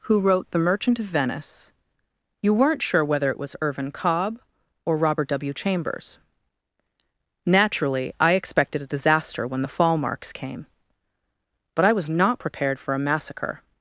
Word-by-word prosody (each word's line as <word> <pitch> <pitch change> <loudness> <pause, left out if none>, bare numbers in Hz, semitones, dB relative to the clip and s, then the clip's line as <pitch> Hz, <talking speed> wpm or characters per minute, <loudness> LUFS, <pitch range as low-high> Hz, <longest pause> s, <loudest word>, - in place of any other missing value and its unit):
who 215 -1 +4
wrote 190 -1 +2
"The 170 - 0
Merchant 200 +8 +2
of 225 - -3
Venice," 145 -9 -4 0.7
you 210 +1 +3
weren't 275 +6 +3
sure 175 -4 +2
whether 145 -2 +1
it - - -3
was 140 -1 -9
Irvin 140 -2 -3
Cobb 180 +8 -1 0.5
or 165 -1 +1
Robert 155 -2 +1
W. 140 0 -3
Chambers. 180 +2 -4 1.3
Naturally, 175 -9 +3
I 165 +2 +6
expected 150 -5 +1
a 140 - -10
disaster 155 -2 +1
when 130 +1 -4
the 135 - -1
fall 165 +3 +2
marks 145 - -5
came, - - -10 1.1
but - - +3
I 215 - +7
was 185 -8 -2
not 185 +9 +2
prepared 135 -2 -3
for 135 - -4
a 135 - -1
massacre. 145 +2 -3
160 Hz, 155 wpm, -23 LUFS, 140-190 Hz, 1.3 s, I